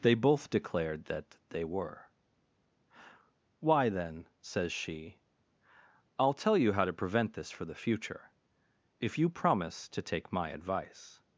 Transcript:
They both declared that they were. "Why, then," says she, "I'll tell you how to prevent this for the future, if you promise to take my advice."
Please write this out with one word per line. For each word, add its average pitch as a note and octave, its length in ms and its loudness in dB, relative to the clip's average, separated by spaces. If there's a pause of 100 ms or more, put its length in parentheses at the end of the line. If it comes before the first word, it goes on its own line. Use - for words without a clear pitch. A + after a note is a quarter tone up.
They A#2+ 140 6
both C#3 340 2
declared D#2+ 560 -2
that D#2 320 -8 (120)
they E2+ 140 -4
were. F2 480 -6 (1500)
"Why, D3+ 280 4
then," E2 400 -2 (140)
says F2+ 320 -2
she, D#2+ 460 -8 (960)
"I'll C3+ 180 2
tell G#3+ 220 2
you A#2+ 140 6
how G2 140 2
to F2 160 -4
prevent G#2+ 320 0
this - 180 -10
for - 140 -10
the E2 100 -10
future, - 560 -4 (680)
if B2 180 -4
you E3 100 4
promise A#2 600 -2
to - 120 -4
take - 300 -6
my E2+ 200 -2
advice." F2 720 -8 (160)